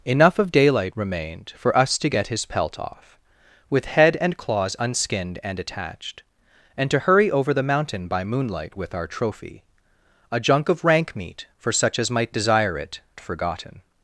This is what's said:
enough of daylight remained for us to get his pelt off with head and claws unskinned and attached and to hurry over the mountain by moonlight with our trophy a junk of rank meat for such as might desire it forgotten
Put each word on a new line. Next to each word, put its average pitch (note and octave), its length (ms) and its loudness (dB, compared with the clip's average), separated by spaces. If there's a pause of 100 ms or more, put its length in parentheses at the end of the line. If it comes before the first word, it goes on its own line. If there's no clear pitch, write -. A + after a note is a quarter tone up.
enough D3 360 4
of G3 120 0
daylight C3+ 460 4
remained F2 580 -6
for - 220 0
us C3 220 2
to D#3+ 100 0
get G#2+ 180 0
his - 180 -6
pelt - 340 -4
off - 400 -14 (500)
with C3+ 160 0
head D#3+ 340 6
and F3 160 0
claws G2 440 -2
unskinned G2+ 640 -4
and F#2+ 160 -6
attached - 640 -10 (520)
and C3+ 140 -2
to C#3+ 100 2
hurry G3 300 4
over C#3 240 0
the C3+ 80 2
mountain C#3 460 -2
by F#2 160 -2
moonlight G#2 520 -4
with F#2 200 -6
our E2+ 100 -4
trophy - 580 -6 (680)
a A#2+ 80 -2
junk C#3 300 2
of E3+ 140 0
rank E3 320 4
meat F2+ 300 -10 (140)
for A#2 120 -2
such - 280 0
as A2 100 -2
might A#2 240 -2
desire G#2+ 440 2
it - 240 -10 (180)
forgotten F2 640 -8 (220)